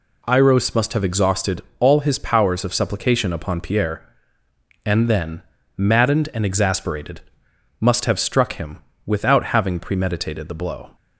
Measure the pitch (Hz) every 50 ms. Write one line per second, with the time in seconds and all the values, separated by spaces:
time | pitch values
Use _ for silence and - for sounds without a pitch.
0 | _ _ _ _ _ - 127 131 139 135 131 127 - - - 117 107 - - -
1 | 98 92 90 98 98 95 95 - - 104 90 - - _ _ _ - 135 147 151
2 | 127 147 131 - - - - 113 107 92 90 90 - 87 - - 101 92 104 -
3 | - 127 123 - - 92 87 82 - - 90 85 - - 104 104 90 80 80 -
4 | - _ _ _ _ _ _ _ _ _ _ _ _ _ _ _ _ 107 104 110
5 | 117 117 110 95 80 82 80 85 - _ _ _ _ _ _ - 98 101 113 117
6 | 123 131 147 156 151 - - 113 107 101 92 98 104 95 90 - - 92 78 76
7 | 73 - 82 - - _ _ _ _ _ _ _ _ _ _ _ - 120 117 -
8 | - 123 104 - - - - 135 123 - - - 85 73 76 - _ _ _ _
9 | _ - 104 101 - 120 139 127 - - - 117 98 98 90 82 - - 101 92
10 | 92 92 87 82 - 78 78 78 76 80 85 80 90 85 71 57 - - - _
11 | _ _ _